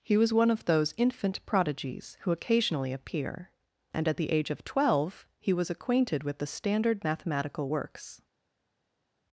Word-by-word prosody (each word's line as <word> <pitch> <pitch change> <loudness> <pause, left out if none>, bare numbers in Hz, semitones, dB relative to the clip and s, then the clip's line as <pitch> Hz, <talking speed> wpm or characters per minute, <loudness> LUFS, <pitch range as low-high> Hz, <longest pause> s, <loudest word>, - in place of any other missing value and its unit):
He 210 -2 +3
was 225 +1 +5
one 230 +1 +6
of 225 -1 0
those 155 -2 +3
infant 240 -5 0
prodigies 150 - -1
who 180 - -1
occasionally 170 - +1
appear, 155 +6 -6 0.4
and 160 0 -1
at 155 - +3
the 165 -2 -2
age 155 -1 +2
of 150 - -5
twelve 210 - +1
he 190 - +1
was 180 -1 0
acquainted 210 - +1
with 145 0 -4
the 145 - -4
standard 215 +6 0
mathematical 150 -2 -2
works. 150 -1 -6
170 Hz, 155 wpm, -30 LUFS, 150-220 Hz, 0.4 s, one